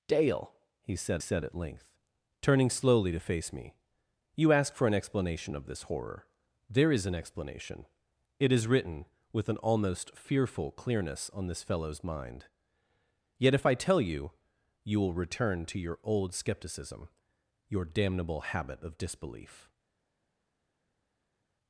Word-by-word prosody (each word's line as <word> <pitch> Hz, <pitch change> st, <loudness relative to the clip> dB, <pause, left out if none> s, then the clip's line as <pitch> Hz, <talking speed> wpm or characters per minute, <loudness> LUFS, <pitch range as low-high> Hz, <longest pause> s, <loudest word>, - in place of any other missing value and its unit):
"Dale," -, -, +2 dB, 0.2 s
he -, -, -5 dB
said -, -, -2 dB
said -, -, -2 dB
at -, -, -8 dB
length, 85 Hz, -6 st, -10 dB, 0.4 s
turning 135 Hz, -3 st, +6 dB
slowly 120 Hz, -6 st, +5 dB
to 80 Hz, -, -2 dB
face 85 Hz, -1 st, -3 dB
me, -, -, -12 dB, 0.6 s
"you 155 Hz, 0 st, +7 dB
ask 145 Hz, 0 st, +5 dB
for 130 Hz, -, +2 dB
an 105 Hz, -, +4 dB
explanation 90 Hz, -6 st, -2 dB
of 70 Hz, -2 st, -9 dB
this -, -, -9 dB
horror? -, -, -7 dB, 0.4 s
There 150 Hz, +4 st, +6 dB
is 100 Hz, -7 st, +2 dB
an 90 Hz, -, -1 dB
explanation. 80 Hz, -, -9 dB, 0.5 s
It 135 Hz, -2 st, +5 dB
is 115 Hz, -3 st, +4 dB
written 90 Hz, -, +2 dB, 0.3 s
with 110 Hz, 0 st, -2 dB
an 110 Hz, -, +1 dB
almost 105 Hz, -5 st, 0 dB
fearful 135 Hz, -5 st, -1 dB
clearness 110 Hz, -9 st, -3 dB
on 95 Hz, -2 st, -6 dB
this 85 Hz, -, -5 dB
fellow's 75 Hz, -2 st, -4 dB
mind. 70 Hz, -8 st, -8 dB, 0.9 s
Yet 130 Hz, +2 st, +7 dB
if 140 Hz, -, +3 dB
I 130 Hz, -, +7 dB
tell 180 Hz, +8 st, +4 dB
you, 75 Hz, -, -4 dB, 0.5 s
you 105 Hz, 0 st, +1 dB
will 95 Hz, -3 st, +1 dB
return 90 Hz, +1 st, -1 dB
to 100 Hz, -, -6 dB
your 85 Hz, -2 st, -6 dB
old 100 Hz, -4 st, -1 dB
skepticism -, -, -6 dB, 0.6 s
your 95 Hz, -4 st, -2 dB
damnable 85 Hz, -3 st, -1 dB
habit -, -, -5 dB
of -, -, -12 dB
disbelief!" -, -, -10 dB
100 Hz, 145 wpm, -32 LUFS, 85-125 Hz, 0.9 s, you